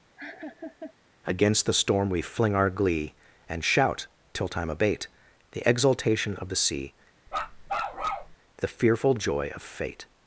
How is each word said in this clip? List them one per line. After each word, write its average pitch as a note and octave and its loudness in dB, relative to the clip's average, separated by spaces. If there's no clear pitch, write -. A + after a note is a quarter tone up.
Against G#2 2
the A2+ 0
storm G2+ 2
we F2+ 0
fling G#2+ 0
our G2 4
glee F2+ 0
And E2 -4
shout, - 2
till F#2+ -4
Time E2+ -4
abate F#2 0
The - 0
exultation A#2 4
of F#2+ -8
the F#2 -4
sea, C#2 -2
The - -2
fearful A#2+ 2
joy D2 -2
of - -12
Fate. - -8